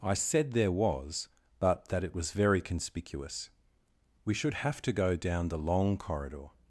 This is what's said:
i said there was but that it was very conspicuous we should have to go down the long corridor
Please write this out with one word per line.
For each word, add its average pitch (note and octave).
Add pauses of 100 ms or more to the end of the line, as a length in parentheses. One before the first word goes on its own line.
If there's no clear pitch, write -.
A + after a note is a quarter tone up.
i G2+
said D3
there A2
was D#2+ (300)
but F#2
that F#2
it F2
was E2+
very G2+
conspicuous - (760)
we G#2+
should -
have -
to C3
go F#2
down F2
the D#2+
long F#2
corridor C#2+ (200)